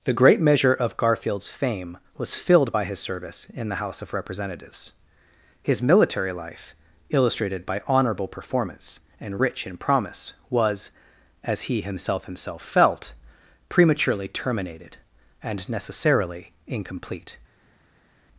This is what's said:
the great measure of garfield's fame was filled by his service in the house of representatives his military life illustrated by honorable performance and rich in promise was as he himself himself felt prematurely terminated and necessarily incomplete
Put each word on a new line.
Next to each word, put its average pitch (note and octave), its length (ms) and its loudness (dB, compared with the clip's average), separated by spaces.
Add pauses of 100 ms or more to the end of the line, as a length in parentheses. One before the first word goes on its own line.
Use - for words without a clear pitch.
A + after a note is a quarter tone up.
the C3 100 0
great D3+ 260 8
measure D3 340 4
of B2 240 -2
garfield's A2 500 0
fame F#2 520 -6 (180)
was B2 160 -4
filled D3+ 400 4
by G#2+ 140 -2
his F#2+ 160 -4
service F2+ 520 -8
in A#2+ 160 -6
the G2+ 140 -4
house G2 180 -6
of - 140 -8
representatives F#2+ 760 -8 (680)
his A#2 220 0
military B2 500 4
life E2+ 440 -12 (340)
illustrated A2 560 0
by G2 220 -4
honorable A#2+ 400 2
performance - 720 -6 (200)
and G2+ 220 -4
rich - 260 -2
in F#2 120 -10
promise - 560 -2 (160)
was A2 400 0 (540)
as A2 180 0
he A#2 180 -2
himself F#2+ 460 -2
himself F2+ 360 -6
felt - 520 2 (560)
prematurely C3 580 4
terminated F#2 680 -6 (440)
and G#2+ 260 -6
necessarily G2+ 840 0 (140)
incomplete F#2+ 720 -8 (1000)